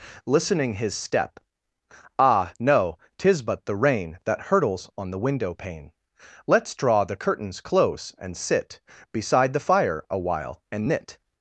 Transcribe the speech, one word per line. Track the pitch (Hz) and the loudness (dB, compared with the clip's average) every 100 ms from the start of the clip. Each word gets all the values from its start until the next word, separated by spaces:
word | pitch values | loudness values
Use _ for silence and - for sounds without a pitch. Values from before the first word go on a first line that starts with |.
| - - | -20 -14
Listening | - 147 170 180 131 | 0 0 2 0 0
His | 98 113 | -2 -4
step? | - - 117 - - _ _ _ _ _ - - - | -4 -2 -2 -2 -8 _ _ _ _ _ -20 -8 2
Ah, | 131 104 90 - | 4 4 0 -2
no; | 120 139 92 - _ - | 2 4 2 -6 _ 0
'tis | 185 175 | 2 2
but | 113 95 - | -2 -6 -4
the | |
rain | 101 139 117 85 85 | 0 2 0 -4 -8
That | - 104 - | -4 -4 2
hurtles | 196 127 92 - - | 2 2 -2 -8 -10
on | 92 | -8
the | 95 | -4
window | 127 139 98 | -2 -2 -4
pane. | 87 95 82 71 _ _ _ - - - | -6 -10 -12 -16 _ _ _ -20 -14 2
Let's | 208 - | 2 2
draw | - 131 107 | -2 2 2
the | 98 | 2
curtains | 101 - - 101 87 | -2 -2 -4 -6 -10
close | - 185 120 73 - - | 0 2 2 0 -12 -12
and | 95 | -12
sit | 87 - 135 - - _ - - | -10 -2 -2 -2 -20 _ -20 -8
Beside | 113 104 135 131 | -8 0 2 2
the | 139 | 0
fire | - 190 120 78 _ | 2 2 2 -2 _
awhile | 98 87 80 64 - _ | -4 -2 -4 -4 -10 _
and | 104 110 | -4 -2
knit. | 156 - - _ _ | -2 -6 -20 _ _